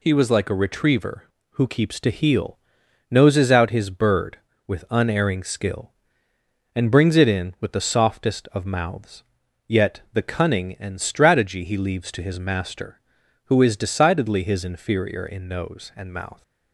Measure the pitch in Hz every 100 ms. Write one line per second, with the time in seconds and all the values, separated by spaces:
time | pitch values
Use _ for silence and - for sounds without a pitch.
0 | 165 147 117 113 - 98 98 - 151 123
1 | 98 - _ _ _ - 131 - 107 -
2 | 123 - 151 120 - _ _ _ _ _
3 | _ 123 147 143 127 127 117 117 98 95
4 | 107 92 98 - _ _ - 92 - 117
5 | 117 104 101 95 - - - - - _
6 | _ _ _ _ _ _ _ 117 117 131
7 | 165 160 127 98 90 - 101 98 - 120
8 | 113 - 113 - - 101 95 92 85 98
9 | - - _ _ _ _ _ 110 101 -
10 | _ 113 - - 165 104 90 92 101 92
11 | - - 151 165 98 92 87 101 98 92
12 | - - 98 90 92 92 92 - - _
13 | _ _ _ _ _ 131 127 104 107 -
14 | 156 180 110 101 92 98 90 87 - 98
15 | 95 95 90 98 90 90 85 - - -
16 | 95 90 - - _ _ _